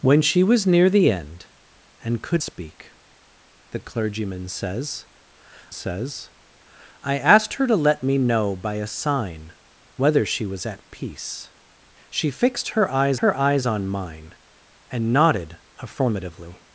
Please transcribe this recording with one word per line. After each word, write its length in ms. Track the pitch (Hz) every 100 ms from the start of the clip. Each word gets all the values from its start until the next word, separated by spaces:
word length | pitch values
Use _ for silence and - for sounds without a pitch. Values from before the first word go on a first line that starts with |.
"When 220 | 131 151
she 200 | 151 180
was 220 | 185 233
near 240 | 185 175 185
the 220 | 202 160
end, 340 | 92 76 85 - _ _ _ _ _
and 200 | 113 117
could 200 | - 165
speak," 500 | - - 80 _ - _ _ _ _ _ _ _ _
the 80 | 113
clergyman 720 | - 117 110 104 101 92 92
says 580 | - 95 101 147 - - _ _ _ - - -
says, 600 | - 95 90 135 - - _ _ _ _ - - -
"I 140 | 135 139
asked 360 | 135 208 -
her 140 | - 262
to 100 | 208
let 260 | 147 147
me 140 | 131 139
know 400 | 123 117 104 95
by 180 | 107
a 120 | 104 107
sign 680 | - 151 139 101 80 80 - _ _ _
whether 300 | - 139 151
she 200 | 104 -
was 200 | 104 95
at 260 | 117 95 _
peace. 600 | - 117 73 - - - _ _ _ _ _ _
She 220 | - 151
fixed 400 | - 254 262 -
her 200 | 226 202
eyes 320 | 135 139 127
her 200 | 220
eyes 320 | 131 139 143
on 220 | 120 107 98
mine 480 | 98 87 78 80 - _ _ _ _ _
and 200 | 123 113
nodded 460 | 127 160 110 80 82 _ -
affirmatively. 840 | 107 - 127 104 90 80 85 90 _